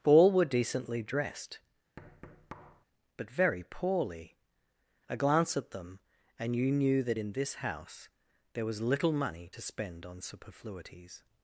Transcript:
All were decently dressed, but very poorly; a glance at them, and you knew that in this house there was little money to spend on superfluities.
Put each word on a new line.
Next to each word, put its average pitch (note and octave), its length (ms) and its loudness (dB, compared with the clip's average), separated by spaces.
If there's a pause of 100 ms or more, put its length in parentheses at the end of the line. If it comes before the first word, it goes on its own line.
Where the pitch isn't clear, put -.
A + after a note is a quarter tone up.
All D#3+ 280 10
were F#3 140 4
decently B2 580 -2
dressed, - 560 -6 (1600)
but A2 140 -10
very B2+ 320 0
poorly; A#2+ 760 -4 (720)
a B2 80 -4
glance D3 400 2
at - 140 -4
them, F#2 300 -12 (400)
and A#2+ 160 -2
you C3 160 0
knew C3+ 320 2
that A#2 160 -2
in G#2 160 -6
this C3+ 220 -4
house - 540 -10 (440)
there A2+ 140 -4
was G#2+ 140 -6
little C#3 320 2
money F2 380 -4
to A#2 120 -16
spend F2 420 -8
on F2+ 160 -12
superfluities. F2+ 1040 -14 (200)